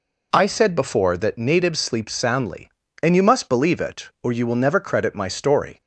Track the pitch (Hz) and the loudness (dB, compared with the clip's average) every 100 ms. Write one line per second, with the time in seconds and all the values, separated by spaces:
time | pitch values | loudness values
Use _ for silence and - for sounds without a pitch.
0 | _ _ _ - 202 - 220 165 135 110 | _ _ _ 2 2 2 0 0 -2 0
1 | 92 87 104 - 117 175 175 160 - 117 | 0 0 -2 -2 0 0 0 -4 -4 -6
2 | 104 - 120 131 110 76 - _ _ _ | -6 -4 -2 -2 -4 -8 -18 _ _ _
3 | 160 180 196 254 - 123 156 151 76 - | 2 4 4 2 2 0 2 0 -4 -8
4 | - _ 123 120 120 120 131 185 - 113 | -18 _ -4 -2 -2 0 2 0 0 -2
5 | 101 101 95 - 139 139 71 67 | -2 -4 -8 -2 2 2 0 -14